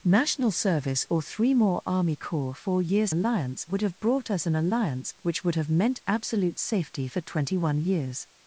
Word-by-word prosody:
National 235 - +4
Service 155 -9 +1
or 165 -1 +2
three 230 - +1
more 215 -8 +3
army 180 -4 +1
corps 140 -4 -4
four 185 +5 -1
years 200 +2 +2
alliance 165 - -1
would 195 +2 -1
have 195 -4 -2
brought 240 +1 0
us 175 -4 -1
an 160 - +2
alliance 165 - -1
which 170 +1 -2
would 175 -2 +1
have 160 -1 -1
meant 220 +11 +2
absolute 200 -4 0
safety 165 - -2
for 130 +8 -3
twenty 160 0 -2
one 160 -4 +1
years. 150 -6 -2
180 Hz, 185 wpm, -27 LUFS, 155-210 Hz, -, National